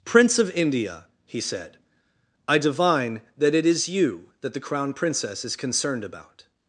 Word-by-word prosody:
"Prince 235 0 +6
of 225 -4 +3
India," 140 -10 -1 0.2
he - - -7
said, - - -6 0.7
"I 145 - +6
divine 150 -7 +1 0.2
that 150 0 +3
it 160 +1 +3
is 170 0 +3
you 175 - -1
that - - -7
the - - -8
Crown 140 -1 -3
Princess 160 -6 -3
is 120 - -4
concerned 125 -2 -2
about. 95 - -17
150 Hz, 160 wpm, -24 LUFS, 130-170 Hz, 0.7 s, Prince